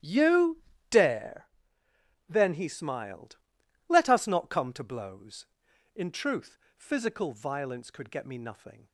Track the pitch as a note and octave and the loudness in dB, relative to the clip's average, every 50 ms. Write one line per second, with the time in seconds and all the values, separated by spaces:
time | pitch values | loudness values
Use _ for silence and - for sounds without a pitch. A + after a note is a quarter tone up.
0 | - D3 F#3 C4+ D4+ D#4+ F4 F4 F4 E4 D#4+ - _ - _ _ _ _ - A3+ | -10 0 2 4 4 6 6 4 4 2 0 -6 _ -20 _ _ _ _ 6 6
1 | F3+ C#3 A#2 G#2+ - - - - - _ _ _ _ _ _ _ _ _ _ _ | 6 6 2 -2 -8 -12 -16 -18 -20 _ _ _ _ _ _ _ _ _ _ _
2 | _ _ _ _ _ _ E3 G#3+ G3+ F#3 E3 D#3 F#3 D3 - - E3+ D3 B2+ A#2+ | _ _ _ _ _ _ 2 2 4 4 2 -4 -6 -8 -8 -8 -8 -6 -6 -6
3 | G#2+ G2+ F#2+ - - - - _ _ _ _ _ _ _ _ _ _ _ E4+ E4+ | -8 -10 -12 -14 -18 -20 -20 _ _ _ _ _ _ _ _ _ _ _ 4 4
4 | E4 - B3 A3 - G#3+ F#3 E3+ - - - F3 C3 B2 B2 - C3+ G#2+ B2+ A#2 | 6 6 4 4 4 0 0 -2 -2 -2 -4 -2 -2 -2 -8 -10 -12 -10 -8 -10
5 | G2+ F#2+ F#2+ G2 G2 G#2+ - - - _ _ _ _ _ _ _ _ _ _ - | -10 -10 -14 -16 -20 -20 -20 -20 -20 _ _ _ _ _ _ _ _ _ _ -6
6 | F3+ F3+ F3 - - C#4+ C4 F3+ - - _ _ _ _ _ _ - - D4 C4+ | -6 -6 -6 -6 -4 -4 -4 -4 -6 -10 _ _ _ _ _ _ -8 -6 -6 -4
7 | A3+ A3 - - G3+ D3+ A#2+ G#2+ - C#3+ C#3 C#3+ C#3+ C3 B2+ B2 A#2+ - - - | -4 -4 -4 -4 -6 -6 -6 -8 -6 -6 -4 -4 -6 -6 -8 -12 -12 -16 -16 -16
8 | - - - C#3+ - C#3 C3 A#2+ A#2 A#2 G2+ _ _ - - A2 A2 _ | -16 -10 -10 -10 -10 -10 -12 -12 -12 -12 -14 _ _ -20 -20 -20 -20 _